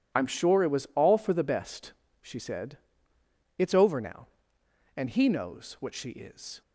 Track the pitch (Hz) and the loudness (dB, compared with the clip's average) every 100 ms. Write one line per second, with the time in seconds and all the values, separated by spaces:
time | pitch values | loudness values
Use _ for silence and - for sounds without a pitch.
0 | _ 127 131 - 175 190 170 139 - - | _ 0 0 0 2 4 2 0 -2 2
1 | 160 214 214 170 143 113 - - - _ | 4 4 2 -2 0 -2 -4 -16 -18 _
2 | _ _ - 117 - 92 117 143 _ _ | _ _ -14 -12 -8 -8 -8 -14 _ _
3 | _ _ _ _ _ - 185 185 202 139 | _ _ _ _ _ -4 2 6 6 4
4 | 101 - - _ _ _ _ _ _ - | -6 -12 -20 _ _ _ _ _ _ -8
5 | 127 233 269 156 90 - - - 131 - | -4 2 2 2 -4 -10 -16 -10 -10 -8
6 | 127 - 110 - - - _ | -12 -12 -16 -16 -18 -18 _